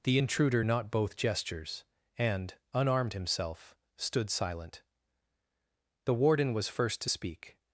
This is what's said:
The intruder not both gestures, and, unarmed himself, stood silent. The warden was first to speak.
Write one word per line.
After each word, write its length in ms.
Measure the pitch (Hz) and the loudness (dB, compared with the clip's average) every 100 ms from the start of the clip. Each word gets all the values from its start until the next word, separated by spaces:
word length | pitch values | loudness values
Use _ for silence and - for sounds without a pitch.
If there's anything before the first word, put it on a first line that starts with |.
The 140 | - 131 | 2 2
intruder 480 | 135 - 147 120 | 2 2 4 4
not 300 | 110 117 104 | 4 0 0
both 240 | 113 107 - | 0 0 0
gestures, 680 | 117 101 - 82 78 - _ _ _ - | -2 -2 -6 -8 -10 -12 _ _ _ -2
and, 360 | 117 98 92 - _ | 0 0 -4 -12 _
unarmed 400 | 127 135 131 120 | 0 2 2 0
himself, 600 | 101 90 - 82 80 - - _ - | -4 -4 -2 -4 -6 -16 -20 _ -10
stood 340 | - 131 107 | -2 -2 -2
silent. 540 | - 90 85 85 - _ _ _ _ _ _ _ _ _ _ _ _ - | -2 -2 -4 -10 -16 _ _ _ _ _ _ _ _ _ _ _ _ -2
The 80 | |
warden 400 | 120 147 151 135 | 4 4 4 2
was 140 | 110 98 | 0 -2
first 340 | - 117 - | -2 -2 -2
to 80 | - | -4
speak. 500 | - 92 78 - _ _ | -4 -6 -10 -18 _ _